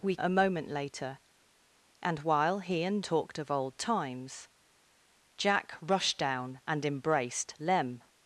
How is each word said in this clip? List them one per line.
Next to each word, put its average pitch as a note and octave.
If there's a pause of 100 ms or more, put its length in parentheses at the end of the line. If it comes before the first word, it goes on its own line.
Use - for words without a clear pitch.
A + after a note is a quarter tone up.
We F#3+
a F3+
moment F#3
later C#3+ (800)
and E3+
while D#3
he F3+
and G3
Talked -
of D3
old C3+
times C3+ (880)
Jack -
rushed F#3
down C3
and D3+
embraced C#3+
Lem. D3+ (220)